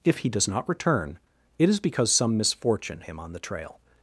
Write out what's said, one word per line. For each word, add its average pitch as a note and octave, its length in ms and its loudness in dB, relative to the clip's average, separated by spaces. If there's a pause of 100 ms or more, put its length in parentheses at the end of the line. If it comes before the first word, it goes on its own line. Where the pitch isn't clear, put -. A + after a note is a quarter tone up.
If E3 160 4
he C3+ 100 -2
does G#2+ 180 0
not G2+ 200 -4
return, G2+ 520 -2 (400)
it E3+ 100 6
is G#3 100 2
because C3 320 0
some A2+ 260 2
misfortune G#2 640 0
him E2 160 -12
on E2 140 -12
the E2+ 60 -12
trail. - 400 -10 (240)